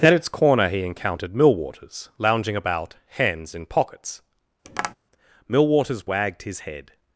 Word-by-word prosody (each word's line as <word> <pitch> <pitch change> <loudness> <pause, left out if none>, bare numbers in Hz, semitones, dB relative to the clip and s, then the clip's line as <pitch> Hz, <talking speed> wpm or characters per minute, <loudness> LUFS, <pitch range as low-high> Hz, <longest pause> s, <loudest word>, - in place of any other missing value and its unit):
At 160 +1 +10
its 165 -2 +1
corner 135 - +4
he 95 +1 -3
encountered 90 -1 -5
Millwaters, - - +1
lounging 110 0 +1
about 100 - -3 0.2
hands 80 -1 -1
in 85 - -10
pockets. - - -3 1.3
Millwaters 140 -5 +2
wagged 95 -1 -2
his 100 -4 -9
head. 70 -2 -13
105 Hz, 125 wpm, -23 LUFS, 90-140 Hz, 1.3 s, At